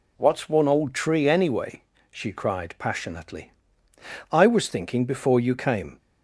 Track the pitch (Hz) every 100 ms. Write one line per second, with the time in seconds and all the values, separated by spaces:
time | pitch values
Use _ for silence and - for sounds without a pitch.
0 | _ _ 131 160 - 156 143 143 147 131
1 | - 160 143 170 180 107 98 - _ _
2 | _ - 110 - 110 92 85 - 117 -
3 | - 82 - 82 - _ _ _ _ _
4 | - - - 156 208 226 - 107 85 123
5 | 123 131 135 127 120 127 143 110 78 65
6 | _ _